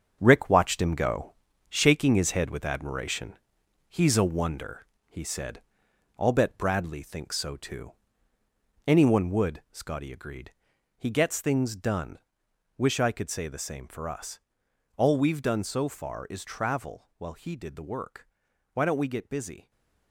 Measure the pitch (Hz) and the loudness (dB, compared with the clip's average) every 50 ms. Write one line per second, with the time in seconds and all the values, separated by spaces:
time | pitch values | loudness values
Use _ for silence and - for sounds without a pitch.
0 | _ _ _ _ 92 117 139 - - - 98 90 90 - - - 92 85 82 76 | _ _ _ _ 8 8 8 8 8 6 6 6 6 4 0 0 0 0 2 0
1 | 76 62 53 - - - _ _ _ _ _ _ _ _ - - - 147 147 - | 0 0 0 -4 -8 -12 _ _ _ _ _ _ _ _ -4 4 6 6 6 6
2 | - 139 117 98 90 - - 92 82 76 73 73 - 78 69 69 - 71 67 65 | 4 4 4 4 4 2 0 0 -2 -2 -4 -6 -4 -4 -4 -4 -6 -6 -6 -6
3 | - - - - 62 53 - _ _ _ _ _ _ _ _ _ _ _ - - | -6 -6 -6 -8 -8 -12 -14 _ _ _ _ _ _ _ _ _ _ _ -2 2
4 | 175 151 113 110 101 87 82 85 85 82 76 69 - - - - - _ _ _ | 2 4 4 4 2 2 2 0 -2 -2 -2 -6 -10 -12 -14 -16 -18 _ _ _
5 | _ _ _ - 78 - - - 69 62 60 - _ _ _ _ _ _ _ _ | _ _ _ -12 -10 -8 -8 -8 -8 -10 -12 -14 _ _ _ _ _ _ _ _
6 | _ _ _ - 95 120 123 135 117 - _ - - 95 95 98 87 82 76 71 | _ _ _ 0 0 2 4 2 0 0 _ -2 0 0 0 0 -2 -4 -10 -10
7 | 71 - - 85 - _ - - - 71 71 69 - - - 62 - - _ _ | -12 -10 -10 -10 -8 _ -6 -6 -6 -6 -8 -10 -12 -12 -12 -12 -14 -16 _ _
8 | _ _ _ _ _ _ _ _ _ _ _ _ _ _ _ _ _ - 151 170 | _ _ _ _ _ _ _ _ _ _ _ _ _ _ _ _ _ 4 6 8
9 | 151 123 110 104 90 87 95 110 104 85 73 - _ _ _ - - - 78 71 | 8 8 6 4 4 2 2 2 2 0 -2 -6 _ _ _ -16 -10 -8 -8 -8
10 | 71 67 64 - - 73 69 65 62 - _ _ _ _ _ _ _ _ _ _ | -8 -10 -14 -14 -14 -14 -14 -14 -16 -18 _ _ _ _ _ _ _ _ _ _
11 | - 120 110 139 160 - - - - 147 139 131 131 117 110 92 - 117 107 90 | -6 -2 0 0 0 0 -2 -4 -2 0 0 0 0 -2 -4 -4 -2 -2 0 0
12 | 73 62 - - _ _ _ _ _ _ _ _ _ _ _ - 120 139 - - | -4 -6 -12 -20 _ _ _ _ _ _ _ _ _ _ _ 0 0 0 2 2
13 | 123 120 - - 101 - - - 85 76 69 71 - - 78 67 64 - - - | 0 0 0 -4 -8 -6 -6 -6 -6 -8 -8 -10 -10 -10 -10 -12 -14 -16 -12 -10
14 | 80 82 76 - - - - _ _ _ _ _ _ _ _ _ _ _ _ - | -8 -8 -8 -10 -12 -16 -16 _ _ _ _ _ _ _ _ _ _ _ _ 2
15 | 113 143 151 131 139 156 165 147 135 127 113 107 98 - - 127 143 143 - - | 4 4 4 4 2 0 0 0 -2 -2 0 0 -2 -4 -4 -4 -4 -4 -6 -10
16 | - 67 57 57 - - 92 98 - - - - 110 117 139 135 117 - - - | -10 -10 -10 -10 -10 -10 -10 -10 -10 -14 -8 -4 -4 -2 -2 -4 -6 -10 -14 -16
17 | _ _ _ _ 87 85 80 - - 170 170 123 92 78 71 82 78 80 113 131 | _ _ _ _ -10 -10 -10 -10 -10 -10 -10 -8 -10 -12 -12 -12 -10 -10 -8 -10
18 | - - _ - _ _ _ _ _ _ _ _ _ _ _ 127 143 175 160 139 | -10 -12 _ -20 _ _ _ _ _ _ _ _ _ _ _ -2 -2 0 0 -2
19 | 147 131 127 117 - _ 135 143 117 92 69 - _ _ _ _ _ _ _ _ | -2 -2 -4 -8 -8 _ -8 -8 -8 -10 -14 -16 _ _ _ _ _ _ _ _
20 | _ _ | _ _